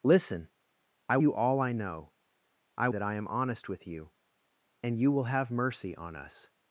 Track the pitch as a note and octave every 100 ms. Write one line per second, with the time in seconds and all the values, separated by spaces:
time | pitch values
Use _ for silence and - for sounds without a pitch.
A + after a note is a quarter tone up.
0 | B2+ F3+ - F2 D#2 _ _ _ _ _
1 | - C3 D3 A#2+ A#2+ C3+ B2+ A#2 G2 D#2+
2 | D2+ _ _ _ _ _ _ - B2 G#2
3 | G2+ G#2 G#2+ A2+ B2+ A#2 - F#2 F#2 D#2+
4 | D#2+ _ _ _ _ _ _ _ A#2+ A2+
5 | C3+ C#3 A#2+ C3+ B2 A#2 B2+ - F#2+ E2
6 | E2+ D#2 C#2+ - - _ _